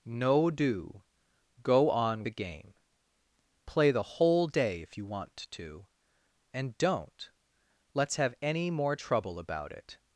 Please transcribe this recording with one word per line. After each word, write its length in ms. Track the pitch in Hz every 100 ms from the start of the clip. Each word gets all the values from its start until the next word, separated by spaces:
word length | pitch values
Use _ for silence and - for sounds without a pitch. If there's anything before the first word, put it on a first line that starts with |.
No 460 | 120 120 127 143 165
do 540 | 147 143 98 82 101 _ _ _ _ _ _
go 300 | 127 127 143
on 340 | 117 113 110
the 80 | 107
game 420 | 110 92 80 98 _ _ _ _ _ _ _ _ _
play 260 | - 165 147
the 240 | 120 -
whole 320 | - 170 170 165
day 340 | 151 117 87
if 160 | 80 -
you 80 |
want 440 | 101 101 - - -
to 360 | - 82 78 101 _ _ _ _ _ _
and 240 | 127 135 -
don't 520 | 170 143 73 _ - _ _ _ _ _ _
let's 220 | 139 143
have 200 | - 135 123
any 300 | 147 160 175
more 240 | 160 143
trouble 460 | 143 - 117 95 85
about 320 | 82 78 71
it!' 260 | - - - _